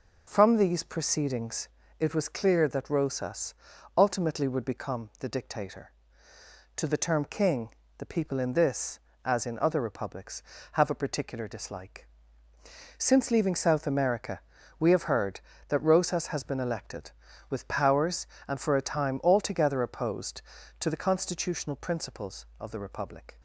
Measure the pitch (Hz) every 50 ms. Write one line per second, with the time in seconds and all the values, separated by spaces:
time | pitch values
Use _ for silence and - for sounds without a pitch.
0 | _ _ _ - _ - - - 208 226 233 214 202 175 175 170 - _ - 165
1 | 151 - - 156 147 139 127 117 113 113 - - - - _ _ _ _ - _
2 | 160 151 - 160 143 - - - - 196 180 170 160 139 - 135 - - 147 143
3 | 139 135 - - - 90 107 - - - - _ - - - - - - _ -
4 | 196 202 - 196 175 156 - - 143 135 123 131 113 - 123 - - - 131 117
5 | 113 107 _ - - 120 - 131 - _ - 117 101 92 - 95 - - _ _
6 | _ _ _ _ _ - - - - - - - - _ _ - - 143 151 -
7 | - - 165 151 143 - - - 208 185 147 120 113 110 - _ _ _ _ -
8 | 151 _ - 170 151 - 139 131 127 127 127 165 170 139 120 - - - - -
9 | _ _ _ _ _ 131 127 120 - 120 117 - - 160 156 151 120 107 _ -
10 | 113 104 - 98 - - - - _ - - - - - - - 151 - 143 -
11 | 143 131 - - 131 - - 113 113 101 - 107 - - 104 92 95 - - -
12 | - - - _ _ _ - _ _ _ _ _ - - - - - - - _
13 | - - 262 269 - - 233 226 196 190 180 - - 170 156 147 - 160 139 139
14 | 139 127 120 113 - - 98 - _ _ _ - - - - _ 160 170 180 170
15 | - - 147 117 101 98 92 - - - - - - - 151 135 120 156 156 175
16 | 175 - 185 170 - - - 147 - - 139 131 127 123 117 101 - - - 80
17 | - - - - - - - - - - 139 127 - - - - 147 135 139 143
18 | 156 175 175 - - - - - - - 139 131 - 160 143 135 135 - - 147
19 | 143 135 131 131 - 175 185 208 - - 185 - 156 143 139 131 123 - - -
20 | 127 113 98 107 123 - - - - - - - - - - - - 160 147 -
21 | - 196 190 185 - - 180 - - 180 170 - - 151 139 - - - 170 160
22 | - - - - 104 95 - - - - - - 110 107 110 104 101 95 - -
23 | 101 - 87 82 - - - -